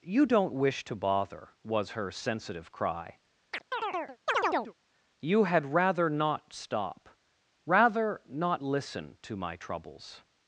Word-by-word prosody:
"You 240 - +5
don't 210 - +4
wish 135 0 +1
to 125 - -7
bother," 100 -1 -1
was 110 -3 -1
her 105 -4 -5
sensitive 110 +3 -6
cry. - - -5 2.0
"You 210 +9 +5
had 165 -6 +2
rather 175 -1 +4
not 150 0 -1
stop; - - -6 0.6
rather 215 +3 +5
not 170 +2 -1
listen 135 - -4
to - - -9
my - - -6
troubles." - - -11
150 Hz, 115 wpm, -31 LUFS, 120-190 Hz, 2.0 s, You